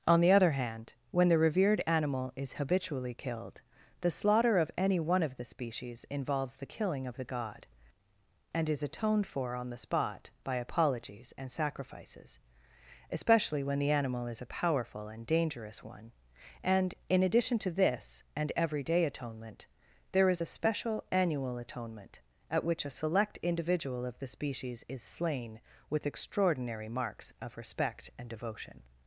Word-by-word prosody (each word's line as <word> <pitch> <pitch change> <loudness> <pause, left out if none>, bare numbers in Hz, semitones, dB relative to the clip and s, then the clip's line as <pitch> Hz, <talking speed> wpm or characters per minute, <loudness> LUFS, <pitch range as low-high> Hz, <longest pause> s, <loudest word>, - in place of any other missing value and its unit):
On 170 0 +8
the 175 +2 +7
other 190 -3 +8
hand, 115 -5 -4 0.2
when 180 0 +5
the 165 - +6
revered 185 +7 +4
animal 145 -6 0
is 135 -1 -4
habitually 145 -5 -1
killed, 120 -2 -8 0.4
the 175 - +3
slaughter 210 +5 +5
of 160 -3 +2
any 190 -1 +2
one 175 +3 +2
of 140 -5 -2
the 120 - -7
species 120 0 -5
involves 135 -2 -2
the 135 - -9
killing 150 - -3
of 125 -1 -8
the 130 - -5
god, 120 -4 -6 0.9
and 160 -1 0
is 150 -1 +1
atoned 215 +7 +1
for 125 -3 -4
on 125 0 -5
the 120 - -7
spot 115 -2 -1
by 130 -1 -3
apologies 125 - -1
and 130 -1 -7
sacrifices, 150 -2 -4 0.7
especially 210 -11 +4
when 140 0 -1
the 145 +1 +1
animal 130 -5 +1
is 120 -2 -4
a 125 - -9
powerful 120 -10 -2
and 110 +1 -12
dangerous 150 -10 -1
one; 110 +1 -15 0.5
and, 185 -1 +2 0.2
in 185 0 +5
addition 235 +5 +4
to 190 - +1
this 125 - +1
and 150 0 -2
everyday 165 +1 +1
atonement, 115 -7 -7 0.5
there 190 0 +6
is 175 -2 +2
a 170 - 0
special 220 +4 +1
annual 145 -9 +1
atonement, 115 -3 -10 0.3
at - - +1
which 165 -3 0
a - - -5
select 190 +9 +2
individual 170 -7 -1
of 125 -1 -8
the 135 - -6
species 130 -3 -2
is 130 -1 -6
slain 125 -11 +1 0.3
with 150 0 -2
extraordinary 130 - +1
marks 120 +1 -2
of - - -9
respect - - -2
and 120 -1 -12
devotion. 115 - -9
140 Hz, 160 wpm, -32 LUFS, 120-170 Hz, 0.9 s, On